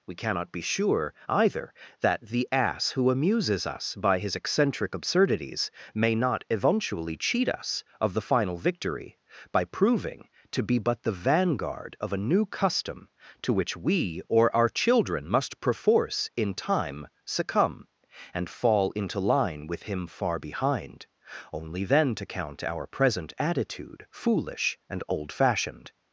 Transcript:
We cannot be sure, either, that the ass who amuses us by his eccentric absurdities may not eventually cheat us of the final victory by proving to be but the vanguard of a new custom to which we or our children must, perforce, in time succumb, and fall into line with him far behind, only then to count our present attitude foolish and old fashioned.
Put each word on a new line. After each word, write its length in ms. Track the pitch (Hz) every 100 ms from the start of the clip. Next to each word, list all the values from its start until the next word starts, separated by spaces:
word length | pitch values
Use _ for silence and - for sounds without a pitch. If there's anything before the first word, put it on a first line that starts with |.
| -
We 80 |
cannot 360 | 87 113 92 87
be 100 | 87
sure, 520 | - - 202 104 73 - -
either, 440 | 156 220 78 - _ - _
that 200 | 104 85
the 260 | - 120 127
ass 400 | 131 107 - -
who 200 | 135 123
amuses 560 | 127 165 226 135 95 -
us 280 | 67 -
by 240 | 104 98 92
his 180 | 101
eccentric 600 | 90 - - 143 - 101
absurdities 760 | 90 - 175 190 98 69 - - - -
may 220 | 110 117
not 300 | 113 127 110 -
eventually 680 | 110 127 214 - 90 82 80
cheat 320 | - 240 247
us 340 | - - - - _
of 120 | 107
the 80 | 95
final 360 | - 127 98 87
victory 640 | 156 175 92 69 - _ _ - -
by 140 | 95
proving 640 | 90 - 214 226 85 - - _ _
to 120 | -
be 160 | 113 120
but 240 | 107 120
the 80 | 120
vanguard 840 | 92 110 160 185 117 82 67 - -
of 120 | 104
a 100 | 98
new 220 | 107 190
custom 640 | 214 - 190 - - 71 98 _ - -
to 100 | -
which 240 | 98 90 92
we 460 | 104 196 101 82 -
or 260 | 113 117
our 140 | 117 117
children 600 | - - 254 117 80 76
must, 320 | 120 - -
perforce, 680 | - 113 - 226 78 - - -
in 180 | 101
time 520 | 95 - 185 80 71 - _
succumb, 600 | - - 170 214 123 60 - _ _ - -
and 160 | 90 90
fall 420 | - 120 107 98
into 260 | 107 98 101
line 480 | 98 139 104 76 76
with 160 | 87
him 240 | - 95 85
far 320 | - 95 82
behind, 680 | 76 - 135 123 69 - - _ - - -
only 320 | 80 80 90
then 300 | 95 143 143
to 100 | 110
count 380 | 101 98 76 73
our 240 | 65 82 71
present 480 | - 135 92 80 -
attitude 720 | 151 147 104 - 65 - -
foolish 680 | - 233 208 76 - - - _
and 140 | 95 -
old 220 | 87 76
fashioned. 600 | - 131 113 - 62 64 _ _